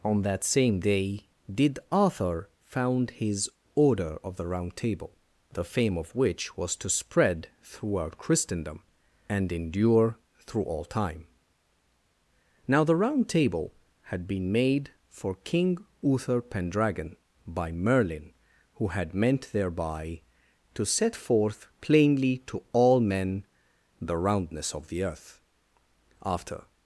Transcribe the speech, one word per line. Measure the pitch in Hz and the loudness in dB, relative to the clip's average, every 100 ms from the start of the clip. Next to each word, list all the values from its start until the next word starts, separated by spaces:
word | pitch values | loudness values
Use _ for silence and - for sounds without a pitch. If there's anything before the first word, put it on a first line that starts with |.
On | 107 104 | 2 0
that | 98 95 | 0 -2
same | - 139 127 95 | 0 4 4 2
day | 104 98 98 101 _ _ - | 2 2 0 -6 _ _ -8
did | 98 143 131 _ | 0 0 0 _
Arthur | 185 196 - 90 82 - _ | 2 2 2 -2 -2 -8 _
found | _ 127 127 127 123 | _ -2 0 0 -2
his | - 110 101 - _ _ | -2 -2 -2 -4 _ _
Order | - 147 104 80 78 | 4 4 4 -2 -6
of | 95 | -10
the | 92 87 | -8 -4
Round | 90 90 | -4 -6
Table, | - 120 95 80 _ _ _ _ | -4 -4 -4 -8 _ _ _ _
the | - | -8
fame | 87 - 113 87 | -4 0 0 0
of | 80 | -4
which | 120 123 85 - - | 0 0 0 -8 -6
was | 90 - | -6 -4
to | 98 | -2
spread | - - 175 123 82 - _ | -4 0 2 2 0 -8 _
throughout | - - 107 98 78 - | -20 -10 -4 -2 -4 -8
Christendom | - 165 - 87 76 76 _ _ _ _ - | -2 0 0 -6 -6 -12 _ _ _ _ -4
and | 101 92 | -2 -2
endure | 85 82 92 113 113 113 117 _ _ | -2 -4 2 4 6 4 -2 _ _
through | - 113 | -6 -4
all | 90 78 | -2 -6
time. | 76 110 95 82 80 _ _ _ _ _ _ _ _ _ _ _ _ _ - | -4 -4 -4 -6 -16 _ _ _ _ _ _ _ _ _ _ _ _ _ 2
Now | 139 | 4
the | 156 | 4
Round | 165 226 302 220 | 4 2 2 2
Table | 165 131 85 78 _ _ _ | 2 2 0 -6 _ _ _
had | - 92 87 | -10 -8 -4
been | 98 92 | -4 0
made | 110 131 139 139 _ _ | 2 2 0 -4 _ _
for | - 98 | -8 -8
King | 95 - 170 180 180 - _ | -8 -2 0 0 -2 -6 _
Uther | 139 131 - 123 | 0 0 0 -2
Pendragon | 120 101 90 98 110 87 82 - _ _ | -2 -6 -4 0 -2 -2 -10 -14 _ _
by | - 87 82 | -10 -6 -6
Merlin, | 85 101 131 95 76 78 _ _ _ _ | -2 2 2 2 -4 -12 _ _ _ _
who | - 107 | -6 -4
had | 98 82 | -2 -4
meant | 90 117 135 - | 0 0 0 -2
thereby | 107 92 85 82 78 80 85 _ _ _ _ _ | -4 -2 -4 -6 -6 -10 -12 _ _ _ _ _
to | - | -6
set | 101 - 226 | -2 0 0
forth | 226 - 113 107 - - _ | -2 2 2 2 -4 -20 _
plainly | - 151 147 139 131 127 - | 4 6 6 4 0 -2 -6
to | 98 _ | -10 _
all | 120 123 127 | 4 6 6
men | 107 95 95 95 - _ _ _ _ _ | 4 0 -2 -4 -8 _ _ _ _ _
the | 82 85 | -6 0
roundness | 95 104 82 78 - | 2 0 -2 -6 -8
of | 76 76 | -8 -8
the | 87 | -6
earth. | 95 76 - - _ _ _ _ _ _ _ _ | -6 -6 -20 -20 _ _ _ _ _ _ _ _
After | 98 90 - - - _ | -4 -4 -4 -14 -14 _